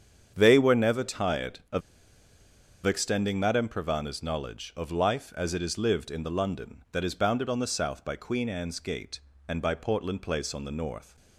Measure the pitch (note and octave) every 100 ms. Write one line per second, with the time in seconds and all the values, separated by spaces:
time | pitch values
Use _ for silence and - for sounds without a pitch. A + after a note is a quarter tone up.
0 | _ - - - G#2+ C3+ C3 A#2+ A2 A#2
1 | B2+ - F#2+ D2 B1+ - _ F#2 - -
2 | - - - - - - - - G2 F#2+
3 | - G#2 G2+ G2 G2 A#2+ A2+ G2+ D#2+ D#2
4 | D2 C#2 D#2+ D#2 C2 A1+ - - D#2 E2+
5 | F#2+ C3 - - F2 F2 E2+ - A2+ F2
6 | - D#2+ D#2+ F2 G2 D#2 - - _ F2
7 | F2+ - G2+ A#2+ B2+ B2 A#2+ - D2+ C2+
8 | - D2 - B2 A#2+ F2+ F2 E2 - C#2+
9 | G#1 - - - - E2 E2 E2 - A2
10 | F2 F#2+ - D#2 C#2+ C#2+ C#2 D2+ D#2 A1+
11 | - - _